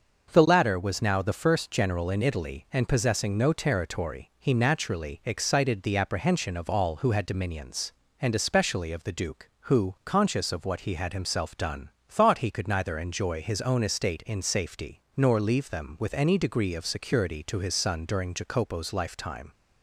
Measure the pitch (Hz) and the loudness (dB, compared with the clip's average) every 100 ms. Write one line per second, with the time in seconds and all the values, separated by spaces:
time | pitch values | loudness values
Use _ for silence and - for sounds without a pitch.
0 | _ _ _ 175 156 180 123 92 101 92 | _ _ _ 6 8 6 6 2 -2 0
1 | 107 95 95 - 165 160 - - 98 87 | 2 2 0 0 2 2 0 0 2 0
2 | 87 101 127 98 73 67 _ 135 120 131 | 0 0 0 0 -6 -10 _ -2 2 2
3 | 120 104 104 101 135 165 156 101 80 - | 2 0 -2 2 2 2 0 0 -2 -4
4 | 82 65 - _ - 123 120 156 - 90 | -4 -6 -14 _ 0 2 2 2 -2 -4
5 | 78 73 - 104 - 143 131 104 110 98 | -6 -8 -8 -4 0 2 2 0 0 0
6 | 95 98 175 180 - 87 85 101 87 78 | 0 0 2 0 -2 -6 -2 2 0 2
7 | 127 104 95 92 90 80 65 - - _ | 2 2 0 -2 -2 -6 -8 -8 -8 _
8 | _ _ 131 107 - 196 - 95 82 82 | _ _ 0 0 2 2 2 -2 -4 -4
9 | - 87 85 - - _ - 135 95 - | -6 -4 -4 -6 -20 _ 2 4 4 -6
10 | - 196 202 104 - 87 95 90 - 82 | 0 2 2 0 -4 -4 -4 -4 -4 -4
11 | 87 95 87 95 78 - 85 69 69 _ | -4 -4 -2 -2 -4 -4 -4 -4 -12 _
12 | _ - 220 180 110 - 92 98 95 78 | _ 4 4 4 -2 -4 -2 -2 -2 -4
13 | 87 85 95 80 78 98 127 127 104 - | -4 -2 -2 -2 -4 -2 0 0 0 0
14 | 101 80 - 104 - 107 82 - 76 - | -2 -2 -6 -4 -2 -2 -4 -8 -12 -12
15 | _ - 135 113 104 127 - 85 69 78 | _ 2 4 4 2 0 -2 -8 -8 -6
16 | 104 - 147 190 160 123 98 82 - - | -4 0 2 2 2 0 0 -2 -4 -6
17 | - 135 90 78 - 101 92 - 104 82 | 0 0 0 -4 -6 -4 -2 -2 -2 -2
18 | 82 98 90 87 - - 107 85 82 98 | -2 -2 -2 -6 -2 -2 -2 -4 -4 -4
19 | 85 - 87 62 76 _ _ _ | -4 -6 -10 -10 -14 _ _ _